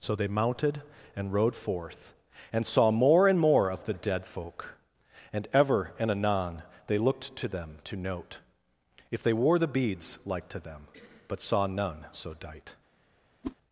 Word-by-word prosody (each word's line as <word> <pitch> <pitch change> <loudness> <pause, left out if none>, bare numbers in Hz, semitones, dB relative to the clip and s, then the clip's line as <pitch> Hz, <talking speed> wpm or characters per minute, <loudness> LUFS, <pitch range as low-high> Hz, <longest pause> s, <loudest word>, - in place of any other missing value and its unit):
So 105 - -2
they 105 -1 -1
mounted 125 +8 0 0.3
and 100 0 -5
rode 110 +4 +2
forth, 85 -6 -8 0.4
and 115 0 -1
saw 110 - +5
more 145 - +7
and 190 -2 +5
more 155 -11 +5
of 95 0 -7
the 110 - -2
dead 95 -1 -3
folk; 85 -2 -12 0.5
and 105 0 -5
ever 140 0 +4
and 115 -1 0
anon 100 -5 -1 0.2
they 105 - +1
looked 130 +3 0
to - - -4
them 85 -5 -9
to - - -8
note 90 -2 -8 0.7
if - - -4
they 115 - +3
wore 155 +10 +4
the 165 - +2
beads 115 - -2
like - - -6
to - - -8
them 75 -2 -16 0.4
but - - -6
saw 100 -1 +1
none 95 -6 -5
so - - -9
dight. - - -16
105 Hz, 165 wpm, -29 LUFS, 95-130 Hz, 0.7 s, more